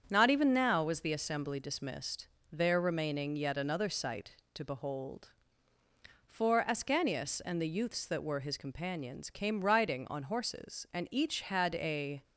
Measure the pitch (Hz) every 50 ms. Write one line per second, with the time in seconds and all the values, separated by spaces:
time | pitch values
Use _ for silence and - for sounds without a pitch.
0 | _ - 202 202 226 247 285 277 302 277 254 262 262 247 202 165 156 156 165 156
1 | - 160 151 147 - - 156 147 143 143 143 139 139 143 - - 143 135 139 143
2 | 135 - - - - _ _ _ _ _ 160 151 170 175 175 180 175 180 170 165
3 | 156 151 147 143 143 143 147 147 147 143 139 143 143 143 156 175 214 190 - -
4 | - 131 117 - - - - - _ _ _ - 147 - 139 123 - 139 135 135
5 | 135 135 - - - - _ _ _ _ _ _ _ _ _ _ _ _ _ _
6 | - - - _ _ _ - - 226 226 233 233 - 214 233 - - - 269 330
7 | 359 247 160 123 - - - - - - 175 170 165 160 160 196 240 240 - -
8 | - - 170 151 147 151 147 139 127 147 139 - - 139 127 - 170 185 185 165
9 | 135 120 139 - - - _ - 208 208 214 208 185 202 214 226 226 175 135 127
10 | 127 - - 147 139 139 208 240 233 - - - - - - - - _ - 175
11 | 175 - - 254 311 - - - - - 196 185 180 175 - - - 160 151 147
12 | 143 139 143 139 - _ _